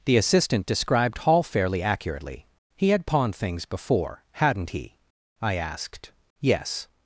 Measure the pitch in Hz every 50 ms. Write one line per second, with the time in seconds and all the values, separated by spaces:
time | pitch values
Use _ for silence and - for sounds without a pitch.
0 | _ 143 123 113 101 - - 180 - - 131 101 90 - 110 - - - - 120
1 | 120 123 - - - 160 160 175 160 - - 110 92 92 95 90 87 104 101 -
2 | - 90 73 71 73 71 65 - - _ _ _ _ _ _ - 196 190 202 202
3 | 165 - 156 147 127 113 - - 113 92 87 87 - _ - 92 - - 135 95
4 | 78 65 - - _ _ _ - 160 147 120 98 87 - - 78 - - _ _
5 | _ _ _ _ _ _ _ _ 113 107 95 87 82 78 76 - - - - -
6 | - - _ _ _ _ _ _ - 127 101 - - - - - - _ _ _
7 | _